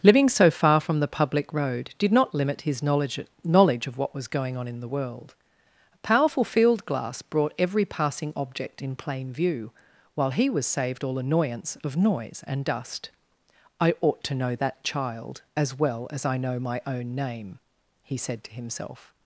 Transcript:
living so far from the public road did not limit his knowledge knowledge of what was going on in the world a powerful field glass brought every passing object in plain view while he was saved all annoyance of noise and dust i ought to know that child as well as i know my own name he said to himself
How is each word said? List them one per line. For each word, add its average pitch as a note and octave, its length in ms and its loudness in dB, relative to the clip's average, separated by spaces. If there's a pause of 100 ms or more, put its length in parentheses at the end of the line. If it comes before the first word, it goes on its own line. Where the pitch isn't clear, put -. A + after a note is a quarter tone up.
living B3+ 240 8
so G3 220 6
far D#3 300 4
from D3+ 200 0
the D3 80 2
public D3 460 -2
road C3+ 460 -4
did G3+ 120 2
not B3 220 4
limit C#3 280 -2
his C#3 200 -2
knowledge C#3+ 380 0 (240)
knowledge E3 420 6
of B2 140 -10
what C#3 160 -4
was C3 120 -8
going C3 300 -4
on B2 100 -6
in A#2+ 120 -8
the A#2+ 80 -10
world B2 480 -6 (580)
a - 140 -18
powerful C4+ 360 4
field A3+ 420 4
glass B2+ 360 -6
brought D3 380 0
every F#3+ 260 2
passing D3+ 500 -4
object C3 460 -8
in C3+ 140 -6
plain C3 360 -8
view B2+ 400 -2 (440)
while C3+ 160 0
he A3+ 180 2
was E3+ 160 0
saved B2+ 380 -4
all C3 160 -2
annoyance C3 640 0
of C#3 140 -4
noise E3+ 500 0
and C3+ 180 -4
dust - 460 -4 (680)
i E3+ 220 4
ought - 220 2
to C#3+ 120 -4
know B2+ 200 -2
that C3 280 -4
child B2+ 600 -6 (120)
as C3 220 0
well B2+ 320 -2
as C#3+ 160 -8
i C3 100 0
know B2+ 240 -4
my B2 280 -4
own B2 260 -6
name A#2 460 -8 (420)
he - 160 -6
said A#2+ 280 -8
to - 60 -16
himself A#2+ 600 -12 (120)